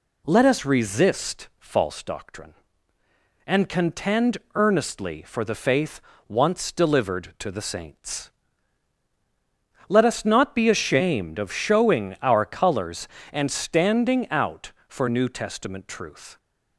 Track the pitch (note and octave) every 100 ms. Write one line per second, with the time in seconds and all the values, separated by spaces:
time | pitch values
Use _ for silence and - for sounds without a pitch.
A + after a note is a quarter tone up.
0 | _ _ - G3+ C4 A3+ C3+ C3 G#2+ G#2
1 | F#3 - - - - _ - G#2+ D#2 -
2 | - D#2 - - D#2 _ _ _ _ _
3 | _ _ _ _ - F#3+ F#3+ F3+ E3+ -
4 | G3 A3 A#3+ A3+ _ - G#3+ F3+ - -
5 | F#2 D#2 - - A2 G#2+ - C3+ D#3 -
6 | _ _ _ G#2+ D3+ F3+ - - E3 D3
7 | F#2+ F#2 F2 _ G#2+ F#2+ - F#2 D#2+ _
8 | - - - _ _ _ _ _ _ _
9 | _ _ _ _ _ _ _ _ - G3+
10 | A#3 - G#3+ A3 C#4+ - A3+ G3+ - C3+
11 | F#3 B2+ E2+ D#2+ G2+ - - G#3+ A#3 C#3+
12 | G2 F#2 C3+ A2 G#2+ - F#3+ B2+ E2+ E2+
13 | - - - D3 C#3+ - - E3 F#3+ A3+
14 | A#3+ B3+ A#3 D3+ G2+ D#2+ - _ _ -
15 | B2+ A#2+ B2+ - G#2 - G#2+ F#2+ - -
16 | E2+ - - - _ _ _